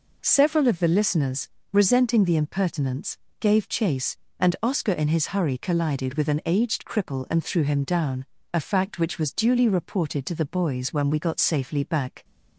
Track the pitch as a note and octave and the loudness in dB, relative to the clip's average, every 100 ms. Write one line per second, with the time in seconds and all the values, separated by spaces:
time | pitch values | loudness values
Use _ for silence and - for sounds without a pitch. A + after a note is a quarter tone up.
0 | _ _ - - D4 D#4 C4 F3+ E3 F3+ | _ _ -2 2 4 4 2 2 2 2
1 | G#3+ D#3+ C3+ C3+ - - _ G3+ G3 B3 | 2 0 0 -4 -10 -18 _ 0 4 2
2 | B3 A#3 F3 E3 D3+ - F#3 - C3+ C3 | 4 2 4 2 0 0 -2 0 -2 -4
3 | - - - _ G#3+ G#3+ - - G3+ C3 | -8 -14 -20 _ 2 2 0 -2 0 0
4 | - - - - F3+ - A#3 C#4 - F3 | -4 -10 -18 0 0 2 -2 -2 -2 0
5 | D3+ D#3+ - G3 D#3+ B2+ - E3+ E3 C#3 | 0 0 0 0 0 -2 -2 0 0 -2
6 | C3 C#3 D3 D3 E3 F#3+ A#3 - - A3+ | -2 -2 0 0 0 0 0 -4 -4 -4
7 | - C3+ - E3 - F3+ C#3+ C#3+ C3+ F3 | -2 -6 -2 -2 0 0 0 0 0 0
8 | D3 B2+ C3 - _ E3+ - F#3+ F#3+ - | 0 -4 -8 -18 _ -6 0 -2 -2 -2
9 | E3 - D3+ - A3+ B3 A#3+ F#3+ - G3+ | -4 -2 -4 0 0 2 2 2 -2 -2
10 | D#3 C#3+ - D#3+ D3 - D#3 B2+ B2+ D3 | -2 -2 -4 -4 -2 0 0 -2 -2 0
11 | C#3+ D3+ E3 - - D3 C3 D3 C#3+ D#3 | 0 0 -2 -2 0 -2 -2 -4 -2 -2
12 | B2+ - _ _ _ | -4 -10 _ _ _